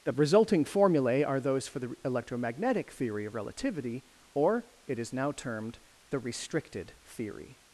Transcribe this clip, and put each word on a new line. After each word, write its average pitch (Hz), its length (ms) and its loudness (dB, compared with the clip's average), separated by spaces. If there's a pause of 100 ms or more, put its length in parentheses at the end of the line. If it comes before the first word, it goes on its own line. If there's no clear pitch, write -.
The 139 100 -2
resulting 156 520 6
formulae 147 560 4
are 139 180 0
those 135 280 0
for - 100 -12
the 123 260 -6
electromagnetic 127 880 -2
theory 107 360 -4
of 107 100 -10
relativity, 123 720 -6 (280)
or, 202 360 2 (180)
it 131 100 -4
is 117 140 -6
now 135 220 -2
termed, 113 460 -10 (300)
the 139 100 -2
restricted 117 760 -8 (100)
theory. 107 560 -12 (140)